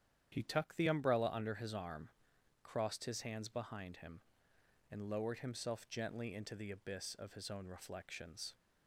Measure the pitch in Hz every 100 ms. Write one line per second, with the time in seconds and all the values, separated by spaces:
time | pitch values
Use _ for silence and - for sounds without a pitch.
0 | _ _ _ - 113 156 - - 160 156
1 | 135 120 113 113 110 107 117 107 87 78
2 | 80 _ - _ _ _ - 120 110 -
3 | - 113 120 110 110 120 113 104 92 90
4 | 82 82 - _ _ - _ _ _ 107
5 | 101 104 113 117 127 113 120 113 - 120
6 | 113 113 117 98 104 104 104 98 - 95
7 | - - 101 104 - 101 92 90 - 92
8 | - - 85 92 - - _ _